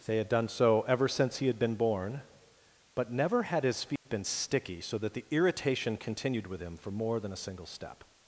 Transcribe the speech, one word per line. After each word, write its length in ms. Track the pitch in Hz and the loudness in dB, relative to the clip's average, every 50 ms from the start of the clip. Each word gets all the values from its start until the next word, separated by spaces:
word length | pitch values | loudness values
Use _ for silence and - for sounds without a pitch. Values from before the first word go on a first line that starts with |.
| - | -2
They 120 | - 110 | 0 0
had 120 | 110 107 98 | 0 2 2
done 180 | 123 113 113 | 2 2 2
so 340 | 110 - - 127 117 110 110 | 0 2 4 6 8 8 6
ever 260 | - - 127 123 135 | 6 2 2 4 4
since 300 | 131 - - 139 123 - | 2 4 2 2 2 2
he 100 | - 135 | 0 0
had 120 | 127 120 110 | 0 2 2
been 160 | 120 117 113 | 0 0 2
born, 460 | 104 117 113 107 95 92 101 127 143 - - - - - - _ _ _ _ _ _ _ _ _ | 2 2 2 2 0 -2 -6 -6 -8 -12 -14 -20 -20 -20 -20 _ _ _ _ _ _ _ _ _
but 160 | 120 123 110 | -4 -2 -2
never 320 | 120 127 143 180 226 247 208 | 0 0 0 2 2 0 0
had 200 | - 170 160 135 | 2 0 2 2
his 200 | 127 113 - - | 2 0 0 -4
feet 260 | - - - _ - | -6 -6 -6 _ -4
been 160 | 117 104 98 | -4 -4 -2
sticky 580 | - - - - - - 131 - - 90 82 | -4 -4 -4 -2 0 0 -2 0 -2 -10 -10
so 160 | 82 - - 107 | -6 -6 -4 -4
that 140 | 107 104 - | -4 -4 -6
the 120 | 127 - - | -6 -6 -2
irritation 640 | 151 156 175 185 165 - - 143 131 - - 120 110 | 2 4 4 2 2 2 0 0 0 0 -2 -2 -4
continued 500 | 107 - 120 107 - - 135 127 113 95 | -4 -4 -6 -6 -2 -2 -2 -2 -2 -4
with 140 | 92 92 82 | -6 -8 -8
him 160 | 87 85 85 | -8 -10 -10
for 140 | 80 - 107 | -10 -10 -8
more 280 | 95 107 110 110 117 113 | -4 -2 -2 0 -2 -2
than 140 | 101 101 95 | -4 -6 -8
a 40 | |
single 300 | - - 101 92 90 85 | -8 -8 -10 -10 -10 -12
step. 380 | - - - 85 - - - - _ _ _ _ | -14 -12 -12 -12 -14 -14 -18 -20 _ _ _ _